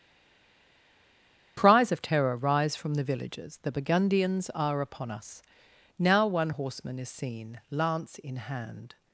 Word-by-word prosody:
Cries 215 +2 +8
of 175 - -1
terror 135 -6 +1
rise 145 +3 +1
from 155 -3 -5
the 145 - 0
villages, 140 +2 -7
'The 150 - -5
Burgundians 185 +5 +1
are 150 -3 -1
upon 130 -3 -7
us!' 105 - -12 0.6
"Now 195 +4 +6
one 165 -6 0
horseman 135 -3 -7
is 130 -1 -8
seen, 115 -3 -10
lance 160 +2 -2
in 135 -3 -10 0.2
hand 115 -2 -10
145 Hz, 130 wpm, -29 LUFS, 130-170 Hz, 0.6 s, Cries